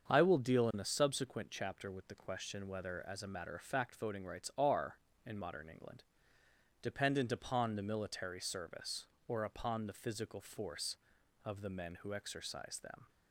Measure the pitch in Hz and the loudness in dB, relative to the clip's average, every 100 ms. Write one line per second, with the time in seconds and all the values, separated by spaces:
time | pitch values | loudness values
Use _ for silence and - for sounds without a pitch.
0 | - 135 180 165 123 127 117 104 92 - | 8 8 10 8 8 6 6 2 -2 4
1 | 147 - 131 117 - - 98 - 98 95 | 4 4 -2 -4 -6 -4 -4 -4 -6 -8
2 | - 101 - 95 - 101 98 95 92 87 | -10 -12 -6 -6 -4 -6 -4 -4 -4 -6
3 | - 98 101 95 85 85 - 135 120 - | -6 -8 -6 -6 -6 -8 -2 -2 -2 -4
4 | 110 98 92 87 - - 143 101 71 - | -4 -4 -6 -8 -8 2 4 4 0 -8
5 | _ _ - 107 87 76 78 - - - | _ _ -10 -8 -6 -8 -12 -14 -14 -16
6 | _ _ _ _ _ _ _ _ 120 - | _ _ _ _ _ _ _ _ -6 2
7 | 139 139 120 117 - 127 113 104 98 107 | 4 4 2 -2 2 2 4 2 0 0
8 | 101 - 92 90 - 95 82 - - - | -2 -4 -6 -4 -6 -6 -6 -8 -8 -8
9 | - _ - 117 107 - 120 113 107 - | -10 _ -4 -2 0 -2 -2 0 -2 -4
10 | 120 107 107 101 - - 98 73 - - | -4 -2 -4 -6 -10 -6 -6 -4 -8 -8
11 | _ _ _ _ 110 101 101 92 85 87 | _ _ _ _ -6 -4 -4 -4 -6 -6
12 | 101 101 - - - - - - - - | -6 -6 -6 -8 -8 -8 -8 -10 -10 -14
13 | - _ _ | -16 _ _